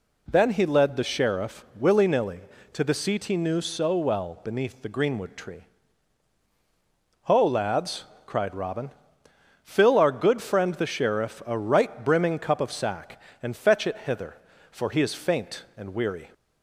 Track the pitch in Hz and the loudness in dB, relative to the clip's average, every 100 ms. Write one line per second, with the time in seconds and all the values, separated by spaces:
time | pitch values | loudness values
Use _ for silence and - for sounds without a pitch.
0 | _ _ - 160 240 208 180 147 143 127 | _ _ 0 2 2 2 2 4 4 2
1 | 123 - 123 95 110 - - 101 147 208 | -4 0 0 0 -4 -10 -20 0 2 4
2 | 196 139 101 87 95 - - - 143 147 | 4 2 0 -8 -18 -20 -16 -4 -2 0
3 | - 202 - 185 160 165 - - 160 185 | -2 -4 -2 -2 0 -2 -4 -4 -2 0
4 | 147 101 90 82 113 120 127 - 110 117 | 0 0 -4 -10 -8 -6 -6 -8 -10 -2
5 | 143 117 90 - - 85 - _ _ _ | -2 -2 -8 -12 -16 -16 -20 _ _ _
6 | _ _ _ _ _ _ _ _ _ _ | _ _ _ _ _ _ _ _ _ _
7 | _ _ - 220 196 120 104 127 175 - | _ _ 2 4 4 2 0 -2 -2 -12
8 | - - - 120 98 95 92 101 135 - | -16 -20 -6 -4 -4 -6 -6 -6 -10 -14
9 | _ _ _ _ _ _ _ - 214 254 | _ _ _ _ _ _ _ 6 6 8
10 | 151 123 185 240 - 196 185 160 165 - | 4 4 2 2 0 0 0 -2 -4 0
11 | 120 107 113 - - 113 104 151 170 - | 0 0 -4 -8 -6 -4 2 2 2 -2
12 | 120 165 170 160 - 151 135 - 113 90 | 0 2 2 -2 -2 -2 -2 -4 -6 -6
13 | - - - _ 120 117 208 208 175 - | -14 -20 -20 _ -8 0 2 2 0 -6
14 | - 117 85 - _ _ _ - 120 156 | -6 -6 -6 -14 _ _ _ -6 -2 0
15 | 135 - - 160 98 - - - 98 98 | 0 -2 -2 -2 -4 -14 -16 -14 -10 -4
16 | 113 90 76 _ _ _ | -4 -4 -14 _ _ _